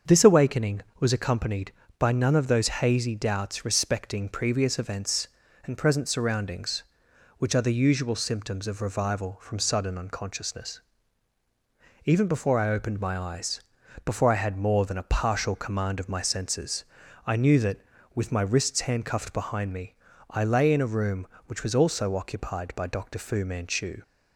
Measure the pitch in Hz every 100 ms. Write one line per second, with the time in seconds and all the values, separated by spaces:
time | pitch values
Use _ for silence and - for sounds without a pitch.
0 | - 170 220 165 139 123 107 101 - _
1 | 131 123 - 120 113 98 95 _ - _
2 | 120 123 127 151 131 117 110 - 123 123
3 | 120 107 113 101 101 - 117 - - 123
4 | - 104 98 - 120 123 131 - 113 101
5 | 98 - - _ _ _ - 123 156 143
6 | 123 - 117 110 101 90 95 - - _
7 | _ _ _ _ 127 127 120 117 135 139
8 | 123 110 - 110 - 95 107 98 101 104
9 | 101 101 95 95 - 104 - 107 95 90
10 | 90 - 98 - - - - - _ _
11 | _ _ _ _ _ _ _ _ _ _
12 | - 175 202 143 143 120 107 107 110 101
13 | 95 92 90 85 - - _ _ _ -
14 | - - 123 107 104 98 104 104 98 92
15 | - - 117 101 - 95 - 98 95 95
16 | 92 92 - 95 90 - - - - -
17 | - - - 113 135 147 107 95 _ _
18 | _ - 110 110 98 127 - - - 117
19 | - 113 - - - 104 98 92 92 _
20 | _ - - 110 110 120 151 147 127 110
21 | 104 95 92 - - 107 110 123 165 -
22 | 101 95 - 104 - 92 90 - 90 98
23 | - - - 107 92 90 87 - 92 104
24 | - _ _